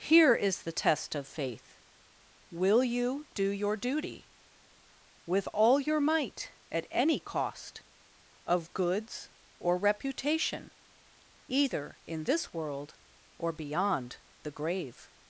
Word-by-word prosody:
Here 315 -4 +9
is 200 -5 0
the 165 - -4
test 160 -1 +1
of 145 -2 -5
faith, 130 -7 -7 0.7
will 195 +8 +4
you 250 +4 -1
do 195 -1 +1
your 205 +2 -1
duty 290 - -3 1.0
with 190 +3 0
all 230 +6 +6
your 305 +2 +1
might 305 -4 0 0.2
at 165 0 -2
any 305 +6 +3
cost - - -5 0.6
of 175 -1 0
goods 190 +5 -2 0.3
or 175 +1 +1
reputation 270 - 0 0.8
either 260 - 0
in 160 -1 -6
this 330 +4 +1
world 145 -3 -6 0.4
or 170 -1 -2
beyond 155 -3 -1 0.3
the 150 - -6
grave? 155 -2 -5
200 Hz, 120 wpm, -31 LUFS, 165-260 Hz, 1.0 s, Here